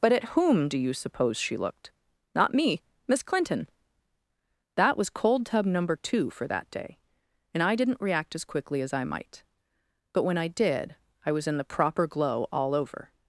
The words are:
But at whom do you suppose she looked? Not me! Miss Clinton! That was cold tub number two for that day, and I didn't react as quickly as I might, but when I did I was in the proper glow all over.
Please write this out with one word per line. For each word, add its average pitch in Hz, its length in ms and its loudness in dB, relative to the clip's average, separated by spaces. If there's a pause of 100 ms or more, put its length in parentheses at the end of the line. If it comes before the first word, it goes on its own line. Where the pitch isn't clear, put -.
But 233 100 4
at - 180 0
whom 247 380 4
do 147 100 -2
you 127 160 0
suppose 120 440 -2
she - 180 -4
looked? - 360 -6 (440)
Not - 180 2
me! 262 280 0 (260)
Miss 254 160 0
Clinton! - 460 -2 (1040)
That 208 220 4
was 196 120 0
cold 240 360 2
tub 214 200 0
number 175 300 0
two 160 340 -2
for - 180 -8
that - 240 -4
day, - 260 -10 (560)
and 165 80 0
I 190 140 2
didn't 247 260 0
react 175 340 -2
as 165 100 -8
quickly 143 360 -4
as 131 120 -4
I 135 100 -2
might, - 400 -8 (720)
but 185 100 2
when 175 140 0
I 165 100 -2
did 170 480 -2 (300)
I 151 60 0
was 151 160 -2
in 151 100 0
the 139 60 -2
proper 156 460 0
glow 139 440 -2
all 139 220 0
over. - 380 -4 (160)